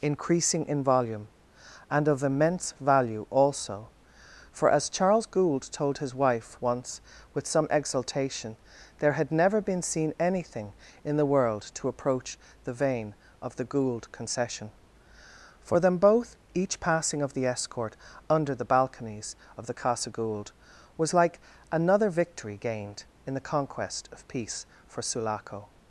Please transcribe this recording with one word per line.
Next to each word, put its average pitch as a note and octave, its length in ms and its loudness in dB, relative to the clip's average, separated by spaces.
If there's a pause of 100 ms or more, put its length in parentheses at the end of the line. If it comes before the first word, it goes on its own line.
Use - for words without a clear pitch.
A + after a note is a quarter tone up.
Increasing D#3+ 600 0
in D3 180 -2
volume, A#2 440 2 (600)
and C#3+ 200 2
of C#3+ 160 2
immense D3+ 560 0
value B2+ 500 2
also; B2+ 640 0 (600)
for, - 160 2
as - 220 4
Charles G#3 380 2
Gould E3 440 0
told C#3+ 280 -2
his B2+ 160 -6
wife B2+ 440 0
once B2 420 -4 (340)
with C#3 100 -4
some D#3+ 240 2
exultation, C3+ 880 -2 (400)
there D3 140 2
had C#3+ 200 -2
never F#3+ 300 4
been F#3 220 -2
seen D#3 360 -2
anything E3 540 -2 (300)
in D3 140 -2
the D3+ 80 4
world B2+ 500 2
to - 120 -6
approach B2+ 520 -4 (240)
the C3 100 -8
vein A#2+ 400 -2 (300)
of B2 140 -8
the B2+ 80 -4
Gould B2+ 460 -2
Concession. A2+ 600 -6 (880)
For F3 200 2
them F3+ 200 4
both, G#3+ 360 4 (200)
each F#3 240 -2
passing D#3+ 420 0
of C#3 120 -2
the C3 120 -2
escort A#2+ 500 -4 (320)
under D3+ 280 2
the A#2 100 -6
balconies A#2+ 720 0 (200)
of A2 120 -10
the A#2+ 80 -6
Casa B2 340 -2
Gould A2 420 -6 (460)
was D#3+ 160 0
like F3 260 4 (320)
another F#3+ 380 4
victory D#3 480 -4
gained G#2 480 -8 (220)
in C3+ 80 -6
the C3+ 120 -6
conquest - 640 -4
of - 160 -20
peace - 380 -8 (220)
for - 160 -10
Sulaco. G#2+ 680 -6 (200)